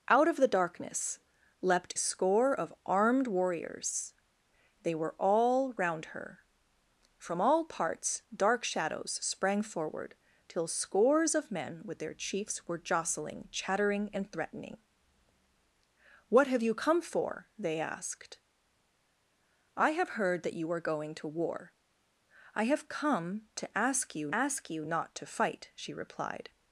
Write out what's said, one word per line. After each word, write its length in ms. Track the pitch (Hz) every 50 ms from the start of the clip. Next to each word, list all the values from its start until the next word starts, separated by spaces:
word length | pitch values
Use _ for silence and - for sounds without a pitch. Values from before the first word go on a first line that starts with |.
| _ -
Out 180 | 214 262 311
of 100 | 330 330
the 100 | 285 269
darkness 720 | 233 - 190 180 170 - - - - - - - - - - _ _ _ _ _ _ _ _
leapt 340 | - 185 180 180 - _ -
score 640 | - - - - - 185 185 196 220 254 277 269
of 160 | - 170 165 - _ _
armed 420 | - 180 196 214 226 247 269 269
warriors. 840 | 247 190 180 185 180 175 - - - - - - - - - - - _ _ _ _ _ _ _ _ _ _ _ _ _ _ -
They 120 | 170 165
were 200 | 156 160 - -
all 560 | - - 190 202 220 233 247 254 262 269 262 233
round 280 | - 185 170 165 160 156
her. 340 | - - - - - - - _ _ _ _ _ _ _ _ _ _ _ _ _ _ _
From 220 | _ - - 175 175
all 240 | 190 247 302 330 320
parts 600 | 320 - - 175 160 - - - - - - _ _ 220
dark 280 | - 190 208 240 233 -
shadows 560 | - - 196 160 151 - - - - - -
sprang 400 | - - - _ - 190 202 208
forward 540 | 214 214 - 175 156 156 - - - - - _ _ _ _ _ _
till 200 | - - 185 165
scores 680 | 160 - - - - - 190 220 262 294 320 330 311 -
of 180 | 311 285 -
men 300 | 196 165 131 123 170 160 -
with 160 | 208 160 -
their 140 | 160 - 151
chiefs 540 | - - - - 190 214 - - - -
were 100 | - 170
jostling, 680 | 165 - - 185 170 165 - - - 151 - - - - -
chattering 580 | - - - - 190 202 208 202 202 202 208 208
and 200 | - 196 196 202
threatening. 460 | - 165 151 - - - - - - - _ _ _ _ _ _ _ _ _ _ _ _ _ _ _ _ _ _ _ _ _ _ _ _ _ - - - _ _
"What 180 | - 254 285
have 160 | 262 254 240 226
you 100 | 226 220
come 280 | - - 294 330 349
for?" 460 | 320 - - 180 - - - - - _ _
they 220 | - 208 165 156 160
asked. 600 | 151 - - - - - - _ - - - _ _ _ _ _ _ _ _ _ _ _ _ _ _ _ _ _ _ _ _ _ _ _ _ _ _ _ _
"I 140 | - 220 285
have 280 | 311 330 359 - - 226
heard 220 | 208 180 180 170 -
that 100 | 170 -
you 180 | 170 160 160
are 80 | 175 170
going 340 | 160 165 160 151 151 151 156
to 120 | - -
war. 460 | 156 151 170 165 - - - 180 175 _ _ _ _ _ _ _ _ _ _ _ _ _ - - - _
I 80 | - 220
have 240 | 240 294 302 -
come 600 | _ - - 285 302 262 175 165 175 196 220 220 _ _
to 220 | - - - _
ask 380 | 196 220 262 269 - - _ -
you 160 | 160 151 143 165
ask 360 | 226 269 285 - - _ -
you 160 | 165 160 151
not 320 | 156 170 160 - - _
to 100 | - 147
fight," 460 | - - - 226 175 - - - - _
she 180 | - - -
replied. 580 | 147 - - _ - - 151 - - - - - _ _ _ _